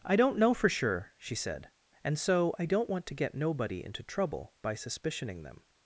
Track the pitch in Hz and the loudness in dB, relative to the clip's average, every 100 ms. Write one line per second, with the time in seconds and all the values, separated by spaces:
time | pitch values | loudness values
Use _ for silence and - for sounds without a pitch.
0 | - 202 262 - 226 247 - - 120 90 | 2 4 4 6 4 6 4 4 0 0
1 | 101 _ - 110 - 71 - _ _ _ | -4 _ -8 -6 -4 -6 -10 _ _ _
2 | 156 151 - 180 170 - 170 196 233 185 | -4 -2 2 4 4 0 0 0 0 -4
3 | - 139 147 131 156 147 107 92 - - | -4 -4 -4 0 -2 0 -2 -4 -8 -12
4 | - - 180 73 - _ 113 107 120 - | -8 -2 -2 -2 -10 _ -6 -4 -8 -6
5 | 160 - 120 90 73 55 _ _ | -6 -4 -8 -8 -12 -16 _ _